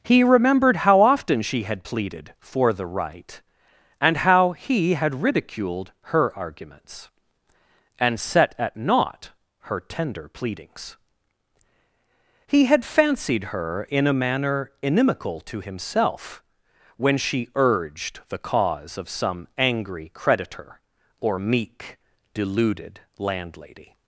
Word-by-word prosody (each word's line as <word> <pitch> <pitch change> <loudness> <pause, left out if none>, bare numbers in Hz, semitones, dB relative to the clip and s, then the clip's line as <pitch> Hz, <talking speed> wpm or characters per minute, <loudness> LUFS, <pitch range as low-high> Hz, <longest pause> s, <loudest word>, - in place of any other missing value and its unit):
He 250 +1 +7
remembered 255 +1 +6
how 195 0 +7
often 230 - +4
she 115 +2 -3
had 100 -3 -7
pleaded 95 -8 -7
for 125 -3 +1
the 95 -2 -8
right, 90 +3 -8 0.6
and 160 +1 +4
how 180 +1 +6
he 185 -6 0
had 150 -3 -2
ridiculed 95 - -2 0.2
her - - +2
arguments, - - -13 0.9
and 120 -3 +1
set - - +3
at - - -4
naught - - 0 0.3
her - - -6
tender 165 - -7
pleadings. - - -10 1.5
He 285 -1 +5
had 290 -2 +4
fancied 255 - +1
her 85 +1 -6
in 140 0 0
a 145 - +3
manner 135 +1 -1
inimical 200 - +1
to 110 - -10
himself 95 -2 -4 0.5
when 140 +3 +2
she 125 -2 -2
urged 100 - 0
the - - -7
cause - - -2
of - - -9
some 90 -2 -5
angry 105 -11 -1
creditor - - -2 0.4
or 95 - -2
meek 110 +3 -4 0.4
deluded 105 +1 -2 0.2
landlady. 95 -4 -8
125 Hz, 115 wpm, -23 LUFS, -, 1.5 s, He